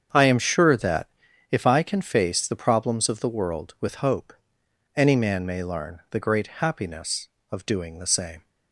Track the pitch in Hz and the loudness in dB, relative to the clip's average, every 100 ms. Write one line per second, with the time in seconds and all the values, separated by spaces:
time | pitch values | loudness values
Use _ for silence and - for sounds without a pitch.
0 | _ 143 135 123 - - 165 127 95 80 | _ 4 6 4 2 4 4 4 0 -2
1 | - _ _ _ _ 127 127 139 165 196 | -4 _ _ _ _ 2 4 4 0 -6
2 | - 117 87 - - 107 - 113 120 113 | 0 0 2 -2 -4 -2 2 2 0 -2
3 | - 107 123 113 90 80 - - 123 - | -4 -2 -4 -2 -4 -4 -10 -6 -6 -2
4 | 139 98 - - _ _ _ _ _ - | -2 -2 -6 -20 _ _ _ _ _ 2
5 | 143 135 110 95 90 90 90 85 76 87 | 4 4 2 -2 -4 -6 -4 -6 -8 -14
6 | _ 113 107 107 104 - 165 - 90 78 | _ -4 0 0 -2 -4 -4 -4 -8 -8
7 | 78 - - _ _ 101 - 101 85 82 | -8 -8 -10 _ _ -10 -4 -4 -4 -10
8 | - - 87 82 _ _ _ | -4 -4 -4 -14 _ _ _